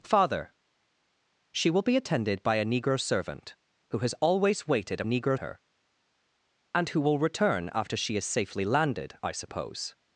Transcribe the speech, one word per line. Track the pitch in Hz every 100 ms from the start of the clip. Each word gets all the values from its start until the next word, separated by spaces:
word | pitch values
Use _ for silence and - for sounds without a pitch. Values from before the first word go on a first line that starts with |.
Father. | - 214 170 90 78 _ _ _ _ _ _ _ _ _ _
She | - 170
will | 175
be | 226 254
attended | 262 143 107 98
by | 117
a | 110
negro | 107 123 135 131
servant, | - 107 82 71 - - _ _ _
who | 110
has | 123 -
always | 156 190 196 208 -
waited | 123 95 92
negro | 104 123 135
her; | 135 65 - _ _ _ _ _ _ _ _ _ _ _
and | 175 170
who | 160
will | 147 147
return | 160 - 208 101 87
after | 110 107 107
she | -
is | 104
safely | - 123 101 101
landed, | 98 139 156 95 67 -
I | 87
suppose. | - - - 65 - - - _